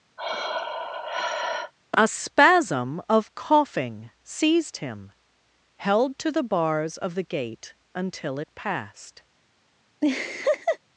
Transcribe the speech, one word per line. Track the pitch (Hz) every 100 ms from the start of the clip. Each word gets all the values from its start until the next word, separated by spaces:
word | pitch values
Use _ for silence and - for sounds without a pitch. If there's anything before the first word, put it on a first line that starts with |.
| _ - - - - - - - - - - - - - - - - _ _ -
A | 214
spasm | - - - 294 359 285 139 123 160 -
of | 220 208 -
coughing | - 302 285 - 127 107 113 _
seized | - - 311 330 311 -
him, | 139 104 98 _ _ _ _ _ _ _
held | 202 208 262 269
to | 320
the | 320
bars | 247 185 160 156 160 -
of | 185
the | 175
gate | 175 160 120 113 - _ _
until | 180 185 - 156 135
it | 156
passed. | - 208 165 98 - - - _ _ _ _ _ _ _ _ 302 262 - - 539 587 - - _